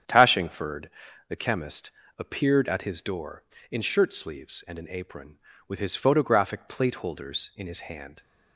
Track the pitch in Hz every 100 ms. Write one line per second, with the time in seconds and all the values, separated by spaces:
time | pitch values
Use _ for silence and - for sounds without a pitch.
0 | - 120 123 98 85 - 76 73 - -
1 | - - _ - - 101 73 - - _
2 | - - - - 139 139 - 95 104 87
3 | - 92 76 - _ - - 117 107 -
4 | 190 - - 71 80 - - 82 82 92
5 | 90 73 71 71 - - _ 98 101 -
6 | 135 147 - 110 95 104 _ - 127 -
7 | 92 78 69 - - - 95 - - 80
8 | 69 - _ _ _